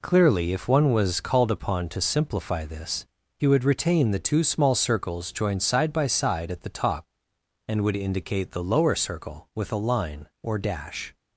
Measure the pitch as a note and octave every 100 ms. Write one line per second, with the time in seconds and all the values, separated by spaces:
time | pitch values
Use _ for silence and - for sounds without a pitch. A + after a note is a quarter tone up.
0 | - F3+ E3+ F#2 E2+ F#2 - C3+ D3+ A2+
1 | F#2+ F2+ - B2+ A#2 G#2 - F#2 F2 F#2+
2 | - D3 D#3 G2 - E2+ D#2 D#2 D#2+ -
3 | - _ _ _ C#3+ C#3 B2+ C3+ E3+ F3
4 | A#2+ G2 - D3+ D#3+ - C#3 B2 - G#2+
5 | - F2 F2 - G#2 G2 - B2+ D#3 D#3
6 | C#3+ - C3 E2+ E2+ F2+ - - A#2 D#2
7 | - _ _ _ _ _ - G#2+ G#2 G2+
8 | G2 F#2+ - G2 F#2 F2+ F2+ A#2+ E3 G2+
9 | - E2 F2 D#2 - - G#2 G#2+ G#2+ B2
10 | E2 D2 C#2+ _ A2+ G#2+ G2+ E2 C#2+ -
11 | - _ _